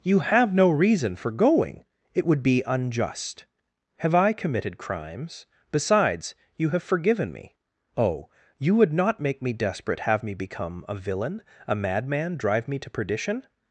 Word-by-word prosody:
You 195 +2 +4
have 230 +1 +4
no 190 -1 +7
reason 170 - +3
for 105 +6 -5
going! 265 - +3 0.3
It 180 - +1
would 160 -5 +2
be 130 -1 +4
unjust! 125 -3 -3 0.5
Have 165 +1 0
I 195 +5 +6
committed 145 - -4
crimes? 120 - -9 0.3
Besides, 160 +8 +2 0.2
you 160 0 0
have 180 +2 -1
forgiven 190 +5 +1
me. - - -18 0.4
Oh, - - 0 0.3
you 170 +9 +2
would 220 -8 +6
not 185 +7 +1
make 140 -3 -3
me 125 -1 -1
desperate 100 -6 -3
have 110 0 +1
me 105 -3 -6
become 90 -2 -8
a 105 - -6
villain, 100 - -5 0.2
a - - 0
madman, 135 - -2
drive 115 -1 -1
me 140 -1 -3
to - - -13
perdition? 135 - -4
145 Hz, 160 wpm, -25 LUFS, -, 0.5 s, no